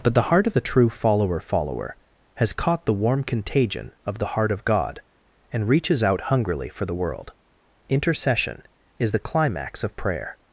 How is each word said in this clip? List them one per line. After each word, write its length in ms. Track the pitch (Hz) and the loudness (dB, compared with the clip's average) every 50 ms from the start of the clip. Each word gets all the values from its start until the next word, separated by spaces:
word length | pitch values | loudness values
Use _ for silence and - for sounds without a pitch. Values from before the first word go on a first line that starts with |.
| - | 0
But 120 | 120 117 | 2 2
the 180 | 123 - - 165 | 2 2 4 2
heart 140 | 185 208 | 2 2
of 80 | 233 | 2
the 80 | - 139 | 0 0
true 280 | - - - 131 120 117 | -2 2 4 4 4 4
follower 520 | - - - 113 104 104 104 92 87 78 | 2 0 0 2 2 2 2 0 0 -4
follower 560 | - - - 85 76 71 65 57 53 - - _ _ _ _ _ _ _ _ | -4 -2 -2 -2 -2 -2 -4 -6 -6 -8 -10 _ _ _ _ _ _ _ _
has 160 | - 117 110 | 0 0 0
caught 340 | - - - 175 170 165 _ | 0 0 0 0 0 0 _
the 80 | - 107 | 0 0
warm 300 | 98 104 117 131 139 135 | 2 2 2 0 0 0
contagion 680 | - 123 113 101 - - 139 123 104 - - 53 - _ _ _ | -2 -4 -4 -4 0 2 2 2 2 -2 -8 -10 -12 _ _ _
of 120 | - 98 107 | -8 -4 -4
the 200 | 104 - - 110 | -4 -2 0 0
heart 140 | 110 107 | 0 0
of 120 | 120 107 - | 0 -2 0
God 360 | - 110 95 69 55 - - _ _ _ _ _ _ _ _ _ _ | 0 2 2 0 -2 -6 -12 _ _ _ _ _ _ _ _ _ _
and 160 | - 117 107 107 | -4 -2 2 2
reaches 360 | 131 165 - - 170 120 110 | 2 2 4 2 0 2 4
out 180 | 98 98 90 | 2 2 0
hungrily 460 | - - 135 131 113 95 82 69 64 62 | 0 0 0 2 2 0 -2 -2 -4 -8
for 180 | - - 98 | -6 -6 -4
the 80 | 87 | -4
world. 400 | 87 90 90 82 64 - - - - _ _ _ _ _ _ _ _ _ _ - | -2 -2 -2 -4 -4 -6 -12 -16 -20 _ _ _ _ _ _ _ _ _ _ -2
Intercession 760 | 139 135 - 170 156 - - 139 120 - - - - - - - _ _ _ _ _ _ | 0 0 2 0 0 0 0 0 0 0 -2 -4 -8 -12 -16 -20 _ _ _ _ _ _
is 160 | 123 107 | -2 0
the 80 | 104 107 | 0 0
climax 640 | - - - 160 156 139 95 73 67 - - - - | -2 0 0 0 2 2 0 -4 -8 -8 -6 -6 -6
of 120 | 104 - | -6 -6
prayer. 420 | - - 101 87 67 50 - - _ _ _ | -4 -2 -2 -2 -2 -6 -8 -12 _ _ _